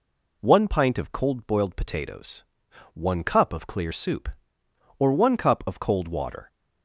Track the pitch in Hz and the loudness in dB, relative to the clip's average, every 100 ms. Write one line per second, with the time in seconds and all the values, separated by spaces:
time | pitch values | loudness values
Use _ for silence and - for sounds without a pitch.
0 | _ _ _ _ 104 185 214 - 135 120 | _ _ _ _ 4 6 6 2 2 0
1 | 78 - 135 127 - 104 101 - - 80 | -6 -4 -2 -4 -2 0 0 -2 -4 -4
2 | 67 50 - - _ _ _ - - - | -8 -10 -12 -12 _ _ _ -20 -20 -4
3 | 87 90 80 220 190 80 - 101 82 - | -2 -2 2 2 2 -4 -8 -6 -6 -6
4 | - 143 - - _ _ _ _ _ _ | -6 -4 -6 -12 _ _ _ _ _ _
5 | 135 143 247 247 147 117 - - - 98 | 2 4 2 4 2 2 -2 -6 0 0
6 | 82 82 65 - - _ _ _ | 0 -4 -6 -10 -20 _ _ _